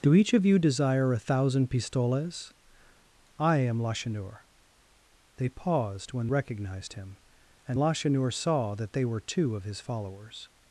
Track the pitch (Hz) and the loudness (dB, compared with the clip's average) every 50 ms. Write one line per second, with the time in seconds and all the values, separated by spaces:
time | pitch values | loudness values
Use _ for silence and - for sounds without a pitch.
0 | - 143 151 190 214 - - 226 185 196 196 190 165 156 131 127 143 131 131 135 | 6 8 8 8 6 6 4 4 6 6 4 6 4 4 2 2 2 2 2 2
1 | 135 127 123 113 - - 139 131 135 135 127 135 131 123 - 123 - - - 131 | 2 2 0 0 0 0 0 2 2 2 2 2 0 2 0 -4 -4 -2 -2 -2
2 | 123 120 127 135 156 175 165 - - - - _ _ - - - - - - _ | 0 0 0 -2 -4 -6 -10 -12 -16 -16 -20 _ _ -20 -20 -20 -20 -20 -20 _
3 | _ _ _ _ _ _ _ - 151 165 165 143 127 120 113 117 117 113 110 - | _ _ _ _ _ _ _ 0 2 4 4 4 2 2 0 0 -2 -2 -4 -4
4 | - 117 107 104 98 98 110 - - _ _ _ _ _ _ _ _ _ _ _ | -4 -6 -6 -6 -8 -10 -12 -16 -20 _ _ _ _ _ _ _ _ _ _ _
5 | _ _ _ _ _ _ _ - 131 127 - - - 180 170 143 117 101 98 98 | _ _ _ _ _ _ _ -4 -4 -4 -4 -4 -2 0 0 0 0 -2 -6 -10
6 | - - - 123 117 113 131 143 131 - 123 101 101 95 95 95 - - - 104 | -10 -8 -6 -4 -2 0 0 0 0 -2 -8 -8 -6 -8 -8 -10 -10 -12 -14 -14
7 | 95 95 95 _ _ _ _ _ _ _ _ _ _ - 123 131 143 160 156 - | -14 -14 -16 _ _ _ _ _ _ _ _ _ _ -4 -2 0 2 0 0 0
8 | - 156 139 135 131 127 - - - 170 160 139 117 104 104 101 113 101 - 135 | 0 0 2 2 0 -2 -4 -4 -2 0 0 0 0 -2 -4 -6 -6 -4 -2 -2
9 | 131 120 113 107 - - - 190 165 123 110 101 92 107 98 - - - 120 110 | -2 0 -2 -4 -6 -4 -2 0 0 0 -2 -4 -6 -8 -10 -10 -8 -8 -8 -8
10 | 101 95 95 98 107 110 - - - - _ _ _ _ | -8 -10 -12 -14 -18 -18 -18 -20 -20 -20 _ _ _ _